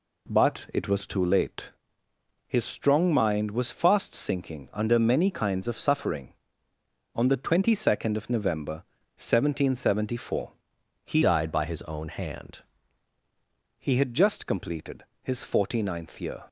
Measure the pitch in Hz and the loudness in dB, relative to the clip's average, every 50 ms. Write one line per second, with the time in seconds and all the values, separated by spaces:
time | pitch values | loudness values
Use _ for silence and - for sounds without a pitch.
0 | _ _ _ _ _ - 107 110 120 143 135 - - - - 92 90 - 98 98 | _ _ _ _ _ 0 2 4 4 4 2 -4 -14 -4 -4 -4 0 0 0 0
1 | - - - 98 90 87 95 95 80 67 _ - - - _ _ _ _ _ _ | 0 -2 0 0 2 4 4 2 2 0 _ -14 -14 -14 _ _ _ _ _ _
2 | _ _ _ _ _ _ _ _ _ _ - 120 - - - - - 143 143 156 | _ _ _ _ _ _ _ _ _ _ -2 -2 0 -2 -6 0 4 4 4 6
3 | 175 180 160 131 113 107 104 104 104 104 104 117 123 - - - - 175 202 196 | 4 4 4 4 4 4 2 0 -2 -2 -2 -4 -4 -4 -6 0 2 4 4 2
4 | - - - - - - 98 90 85 - 80 73 67 - - 101 110 110 120 117 | 0 -6 -6 -6 -2 -2 -2 -4 -4 -8 -10 -10 -10 -10 -4 -2 2 2 2 4
5 | 117 113 123 147 180 196 - - 113 101 95 92 92 120 117 - - - 143 - | 4 2 2 2 2 0 0 -2 -2 -2 -2 -2 -2 -4 -6 -2 0 0 0 0
6 | - 104 82 71 65 - _ _ _ _ _ _ _ _ _ _ _ _ _ _ | 0 -4 -4 -4 -8 -14 _ _ _ _ _ _ _ _ _ _ _ _ _ _
7 | _ _ _ 117 120 131 139 131 - - 160 180 190 226 226 - - - 107 - | _ _ _ 0 2 2 2 0 0 0 0 2 4 2 0 2 2 2 2 2
8 | - 110 107 107 - - 123 113 101 95 80 78 73 76 78 78 - _ _ _ | 0 -2 -2 -2 -2 -2 -2 0 2 0 0 0 -4 -6 -8 -8 -10 _ _ _
9 | _ _ _ - - - - 117 131 147 143 - 143 135 131 - - 113 98 107 | _ _ _ -10 -2 2 2 2 2 2 0 2 0 0 0 2 2 2 2 2
10 | 107 104 120 120 - - - 73 62 - _ _ _ _ _ _ _ _ _ _ | 0 -2 -4 -6 -4 -4 -4 -4 -4 -6 _ _ _ _ _ _ _ _ _ _
11 | _ - - 156 147 98 85 78 80 80 78 78 76 76 85 80 - - 80 76 | _ -2 0 2 4 4 4 2 0 0 -2 -2 -2 -2 -4 -6 -6 -6 -6 -6
12 | 78 78 - - 92 78 71 - 50 - - - _ _ _ _ _ _ _ _ | -6 -8 -6 -6 -6 -6 -6 -8 -12 -16 -18 -20 _ _ _ _ _ _ _ _
13 | _ _ _ _ _ _ _ _ _ _ _ _ _ _ _ _ _ 143 127 123 | _ _ _ _ _ _ _ _ _ _ _ _ _ _ _ _ _ 0 2 2
14 | 139 127 117 135 185 208 - - - - 110 90 - 85 85 80 - - 71 - | 2 0 2 2 2 2 2 -4 -4 -2 -2 -2 -2 -4 -6 -6 -6 -10 -12 -12
15 | - _ _ _ _ - 127 - - - - 110 98 - - 117 104 95 87 85 | -14 _ _ _ _ -4 -4 -4 -4 0 0 0 0 0 -2 -2 -2 -2 -4 -6
16 | 82 - - - 92 78 69 73 - - | -8 -10 -10 -8 -6 -6 -6 -8 -12 -18